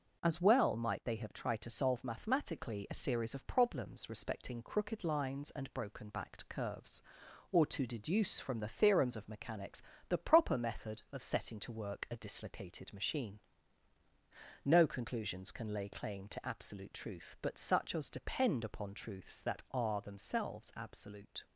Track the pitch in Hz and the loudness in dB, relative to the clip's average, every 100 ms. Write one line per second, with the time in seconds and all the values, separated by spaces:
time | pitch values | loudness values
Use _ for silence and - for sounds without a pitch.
0 | _ _ 165 156 185 262 160 117 117 98 | _ _ 2 6 6 6 6 2 0 0
1 | - 110 107 - 139 113 - - 135 123 | -2 -2 -4 -4 -2 -2 4 6 6 2
2 | 127 120 - 277 - 156 - 104 - - | -2 -6 -2 -2 -2 -6 -4 -6 2 4
3 | - 120 113 131 - - 240 160 104 110 | 4 2 0 -4 0 2 2 2 -6 -8
4 | - - - - - 240 - - 208 214 | -2 0 0 -4 -6 -8 -2 -4 -2 -4
5 | 165 151 135 139 147 - 135 - 104 - | -2 -2 -2 -4 -4 -4 -6 -4 -6 -8
6 | 107 101 - - - - 117 98 - - | -8 -8 -8 -12 -8 -4 -4 -4 -8 -8
7 | - - - - - 180 151 - 123 117 | -10 -20 -20 -20 0 2 4 2 -2 -4
8 | 143 202 208 - - 117 107 - 208 190 | 0 0 2 0 -2 -4 -4 4 4 6
9 | 127 113 - 110 - 107 98 - - - | 2 0 -6 -10 -8 -8 -4 -6 -8 -20
10 | - 180 - 330 320 131 117 - 110 110 | -4 -4 6 4 6 0 -2 -4 -8 -8
11 | _ 135 - 120 - 107 - 113 101 101 | _ 2 2 4 -2 -6 -8 -6 -6 -6
12 | - 117 104 - 101 - 90 - - 98 | -6 -6 -2 -4 -4 -10 -10 -8 -10 -4
13 | - 151 113 101 _ _ _ _ _ _ | -2 -2 -4 -10 _ _ _ _ _ _
14 | _ _ _ - - - 139 170 165 - | _ _ _ -20 -20 -8 6 6 6 2
15 | 117 117 101 92 92 - 110 104 101 - | -4 -4 -4 -4 -6 -4 -4 -4 -4 -6
16 | 117 98 98 - 127 120 - 98 95 - | -8 -8 -8 -8 -6 -4 -4 -4 -10 -8
17 | 120 92 - - 139 - - 180 - 165 | -8 -8 -12 -6 -4 6 8 6 2 -2
18 | 147 - - - 254 131 110 - 101 98 | -2 -2 -6 0 2 2 -2 -6 -6 -6
19 | - 98 - - - 101 - 131 113 104 | -6 -8 -6 -4 -2 -4 -4 -2 0 -2
20 | 101 101 - 233 202 101 - - 113 - | -4 2 2 2 -2 -4 -4 -4 -6 -4
21 | 110 104 101 - - | -4 -6 -12 -14 -14